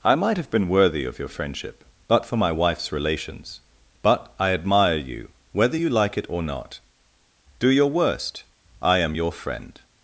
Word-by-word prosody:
"I - - +6
might 205 +7 +1
have 165 -6 -5
been 105 -4 +1
worthy 90 -6 +3
of 65 - -8
your - - -6
friendship 70 -1 -9 0.2
but - - +4
for - - -5
my 85 - +2
wife's 85 +1 0
relations, 75 +1 -5 0.4
but - - +2
I 95 0 +2
admire 95 -1 +3
you 65 -4 -9 0.2
whether 125 +7 +2
you 165 +1 0
like 105 -3 +1
it - - -2
or 85 0 -4
not. 75 -4 -8 0.8
Do 125 - +3
your 140 +1 +5
worst; 170 +3 -1 0.4
I 90 0 +4
am 80 -2 0
your 85 +1 -2
friend." - - -9
90 Hz, 180 wpm, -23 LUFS, 80-115 Hz, 0.8 s, I